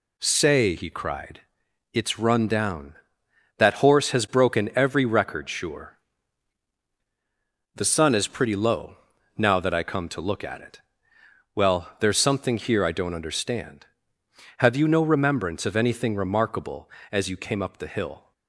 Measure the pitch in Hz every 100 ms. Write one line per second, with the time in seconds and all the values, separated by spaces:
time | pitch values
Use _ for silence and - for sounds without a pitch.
0 | _ _ - - 151 143 107 80 85 -
1 | 80 71 - - _ _ _ _ _ 117
2 | 107 - 117 117 107 110 107 80 71 -
3 | _ _ _ _ _ - 104 - 139 143
4 | - 127 110 127 123 113 104 123 135 143
5 | 127 110 95 80 71 - 85 73 73 _
6 | _ _ _ _ _ _ _ _ _ _
7 | _ _ _ _ _ _ _ - 101 -
8 | 156 110 - - 123 98 113 95 - -
9 | _ _ _ - 107 92 90 85 85 98
10 | 85 - 90 98 71 64 - - _ _
11 | _ _ - _ _ - 98 90 - -
12 | 107 98 143 139 131 113 - 110 87 85
13 | 87 85 78 - - 117 73 71 - _
14 | _ _ _ _ - - 120 127 156 160
15 | 160 151 143 139 90 82 107 104 120 117
16 | 120 101 92 107 110 - 73 69 - -
17 | - 104 98 92 - 104 90 _ 82 -
18 | 82 71 _ _